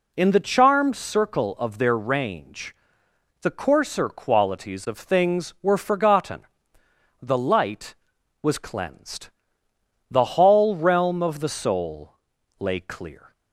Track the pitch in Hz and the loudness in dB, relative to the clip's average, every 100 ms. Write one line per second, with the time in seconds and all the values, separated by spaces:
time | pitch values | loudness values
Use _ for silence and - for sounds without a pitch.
0 | _ - 185 196 - - 262 277 285 - | _ 0 2 2 2 6 6 6 0 -2
1 | - 214 214 156 104 - 117 104 123 117 | -4 -2 0 -2 -4 -4 -6 0 2 2
2 | 104 139 123 85 67 - - _ _ _ | 0 -2 -2 -8 -14 -18 -18 _ _ _
3 | _ _ _ _ 165 - - 294 285 - | _ _ _ _ -6 -4 0 0 0 -4
4 | 123 - - 110 98 92 - 95 117 107 | -6 -6 2 2 2 -2 -8 -8 -8 -10
5 | - 185 175 175 - _ 190 196 - 202 | -2 0 2 -2 -6 _ -2 -2 -2 0
6 | 214 196 - 82 _ _ _ _ _ _ | 4 2 0 -16 _ _ _ _ _ _
7 | _ _ 127 127 131 214 110 104 - _ | _ _ -4 -2 2 0 0 -6 -16 _
8 | _ _ _ _ 151 - - 104 85 - | _ _ _ _ -2 -2 -6 -8 -8 -12
9 | - - - _ _ _ _ _ _ _ | -18 -18 -18 _ _ _ _ _ _ _
10 | _ 127 120 - 185 208 214 180 170 175 | _ 0 0 4 6 6 2 0 0 2
11 | 180 175 175 147 151 - 120 92 85 76 | 0 -2 -4 -4 -8 -4 -4 -2 -4 -10
12 | 73 _ _ _ _ _ 98 92 - - | -18 _ _ _ _ _ -6 -6 -8 -14
13 | 85 67 - _ _ | -14 -16 -20 _ _